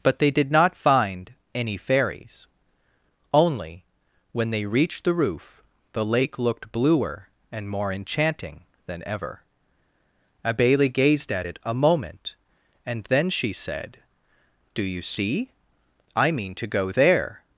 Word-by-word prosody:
But 130 Hz, -, +3 dB
they 145 Hz, -1 st, +4 dB
did 145 Hz, 0 st, +1 dB
not 165 Hz, +4 st, +6 dB
find 115 Hz, -, +1 dB, 0.2 s
any 115 Hz, -4 st, -3 dB
fairies; 130 Hz, +7 st, -2 dB, 0.8 s
only, 120 Hz, -, +2 dB, 0.5 s
when 115 Hz, -1 st, -2 dB
they 105 Hz, -2 st, -2 dB
reached 135 Hz, -, 0 dB
the 175 Hz, -, +2 dB
roof, 170 Hz, -, -3 dB, 0.3 s
the 110 Hz, -, -1 dB
lake 120 Hz, +5 st, 0 dB
looked 120 Hz, -2 st, -3 dB
bluer 120 Hz, -, 0 dB, 0.2 s
and 105 Hz, -3 st, -8 dB
more 100 Hz, -1 st, -3 dB
enchanting 150 Hz, +12 st, -3 dB, 0.2 s
than -, -, -9 dB
ever. -, -, -8 dB, 1.0 s
Abeille 125 Hz, +5 st, +3 dB
gazed 140 Hz, +3 st, +3 dB
at 90 Hz, -1 st, -3 dB
it 85 Hz, -, -9 dB
a 115 Hz, 0 st, -3 dB
moment, 145 Hz, 0 st, 0 dB, 0.5 s
and 120 Hz, -3 st, -5 dB
then 145 Hz, +7 st, +2 dB
she 120 Hz, -, 0 dB
said: -, -, -5 dB, 0.8 s
'Do -, -, -2 dB
you 90 Hz, -2 st, -5 dB
see? 110 Hz, -, +2 dB, 0.6 s
I 150 Hz, -, +4 dB
mean 105 Hz, -, -5 dB
to 115 Hz, -, -5 dB
go 95 Hz, -3 st, -2 dB
there!' -, -, +3 dB
120 Hz, 135 wpm, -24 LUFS, 100-145 Hz, 1.0 s, not